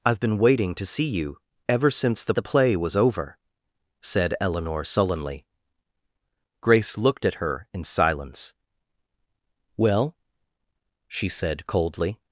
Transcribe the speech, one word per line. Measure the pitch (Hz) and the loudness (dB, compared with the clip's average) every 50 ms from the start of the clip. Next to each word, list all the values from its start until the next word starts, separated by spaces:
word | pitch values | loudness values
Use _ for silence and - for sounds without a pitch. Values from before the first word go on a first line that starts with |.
| _ | _
"I've | 123 120 104 | -2 -2 0
been | 123 110 107 | 0 -2 2
waiting | 101 110 123 135 120 104 90 87 | 4 4 4 4 4 0 -4 -4
to | - 98 | -4 -4
see | - - - 156 | -4 -2 -2 -2
you | 151 113 87 76 71 71 _ _ _ _ _ _ - | -2 -2 -4 -4 -6 -8 _ _ _ _ _ _ -2
ever | 123 120 143 147 | -2 2 0 0
since | 135 - - 123 113 - - | 0 2 0 0 0 0 -2
the | - | -2
the | 107 117 | -2 -4
play | 104 - - 143 131 127 104 | -4 0 2 2 4 4 2
was | 85 85 82 80 | 0 -2 0 2
over," | 101 113 127 110 90 73 71 - _ _ _ _ _ _ _ _ _ _ _ _ _ | 2 2 2 2 -2 -8 -8 -12 _ _ _ _ _ _ _ _ _ _ _ _ _
said | - - - 101 87 85 - - | -6 -2 0 0 0 0 -2 -2
Eleanor | 101 95 85 85 82 80 80 78 73 | -2 -2 -2 -2 -4 -4 -4 -4 -4
sullenly. | - - 107 98 90 90 80 73 69 71 73 _ _ _ _ _ _ _ _ _ _ _ _ _ _ _ _ _ _ _ _ _ _ _ _ | -2 0 2 2 2 0 -4 -4 -8 -10 -12 _ _ _ _ _ _ _ _ _ _ _ _ _ _ _ _ _ _ _ _ _ _ _ _
Grace | - 117 117 113 107 - - | 4 6 6 6 6 0 -4
looked | 107 110 131 135 - - | 2 2 2 2 2 -2
at | 98 - | -2 -2
her | - 87 78 69 67 - _ - | -2 -4 -4 -4 -6 -8 _ -10
in | 87 82 | -6 -4
silence. | - - - 87 82 80 71 69 67 62 - - - _ _ _ _ _ _ _ _ _ _ _ _ _ _ _ _ _ _ _ _ _ _ _ _ _ | -2 2 4 4 2 2 -2 -8 -8 -6 -6 -8 -8 _ _ _ _ _ _ _ _ _ _ _ _ _ _ _ _ _ _ _ _ _ _ _ _ _
"Well?" | - 110 107 98 104 131 156 _ _ _ _ _ _ _ _ _ _ _ _ _ _ _ _ _ _ _ | 2 2 4 4 2 2 0 _ _ _ _ _ _ _ _ _ _ _ _ _ _ _ _ _ _ _
she | _ - - - | _ -6 -4 -4
said | 90 - - - 82 78 76 - | -2 -2 -2 -2 -2 -4 -4 -6
coldly. | - - 92 82 85 - - 85 90 110 _ _ _ | -2 0 0 0 0 -2 -2 -4 -4 -4 _ _ _